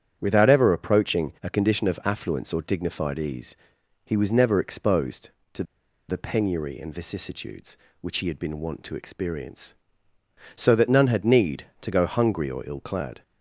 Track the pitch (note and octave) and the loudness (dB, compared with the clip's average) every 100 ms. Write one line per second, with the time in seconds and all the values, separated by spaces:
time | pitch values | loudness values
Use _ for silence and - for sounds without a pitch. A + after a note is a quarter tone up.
0 | _ _ G2+ G#2 A2 C#3 A#2 E2+ - G#2 | _ _ 2 6 8 8 6 4 2 2
1 | G2+ F2+ D2+ - F#2 - G2+ G#2+ G2 E2+ | 4 -2 -2 -6 -4 0 2 2 0 0
2 | G2 G#2 - C#2+ - E2 D#2+ F2+ E2+ - | -2 -2 -4 -4 -4 -6 -4 -4 -4 -4
3 | D2+ C#2+ D2+ B1+ - - _ _ _ _ | -6 -4 -6 -6 -10 -14 _ _ _ _
4 | _ G#2+ G2+ A#2 B2 G2 - - G#2+ F2+ | _ 0 2 4 4 2 0 -2 2 2
5 | C2 - - _ _ - F2 _ _ _ | 0 -8 -18 _ _ -10 -10 _ _ _
6 | - F#2 - A2+ G2+ E2+ D2 C2 D#2 D2+ | -8 -8 -2 -2 0 -2 -4 -8 -10 -8
7 | - G2+ - - - - - - _ _ | -8 -8 -8 -8 -12 -14 -18 -20 _ _
8 | F2+ - F2+ D2 D#2+ D2+ D#2+ D2+ - C#2 | -6 -4 -4 -4 -6 -6 -8 -8 -10 -10
9 | - - F2+ D#2 C2 - - _ _ _ | -12 -8 -6 -6 -10 -10 -12 _ _ _
10 | _ _ _ _ - - - A2+ A#2 C3+ | _ _ _ _ -18 0 2 4 4 4
11 | C3+ A2 G2+ B2 F2+ C#2 - _ - F2+ | 4 2 4 4 4 -4 -12 _ -2 0
12 | F2 - A#2 F#2 C#2 C2 B1+ C#2 - F#2+ | 0 2 0 0 -4 -6 -8 -10 -6 -6
13 | C2+ - _ _ | -6 -10 _ _